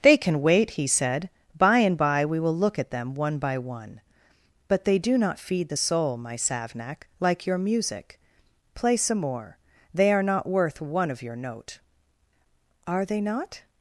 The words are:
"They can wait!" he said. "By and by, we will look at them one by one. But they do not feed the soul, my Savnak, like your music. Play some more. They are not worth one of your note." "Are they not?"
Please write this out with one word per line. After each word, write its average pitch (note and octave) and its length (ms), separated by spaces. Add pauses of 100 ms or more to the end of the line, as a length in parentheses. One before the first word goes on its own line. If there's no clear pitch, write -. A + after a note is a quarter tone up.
"They D4 160
can D#3+ 240
wait!" F3 300
he C#3+ 160
said. C3+ 420 (280)
"By G3+ 220
and F#3+ 180
by, D3 280
we D#3+ 140
will D#3+ 160
look G3 240
at B2+ 120
them B2 240
one D3+ 220
by C3+ 200
one. A#2 440 (680)
But F#3+ 180
they G3 120
do A#3 200
not G#3 220
feed F3+ 300
the D3 100
soul, D3+ 420
my A#2+ 180
Savnak, A#2 720 (120)
like F3+ 280
your F#3 100
music. G3+ 640 (560)
Play A#3+ 220
some A3+ 200
more. B2+ 400 (360)
They G3 200
are G3 100
not G3 240
worth F3+ 340
one D#3+ 280
of B2 140
your A#2 120
note." A#2+ 440 (1040)
"Are F#3 200
they G#3 160
not?" A3 420 (180)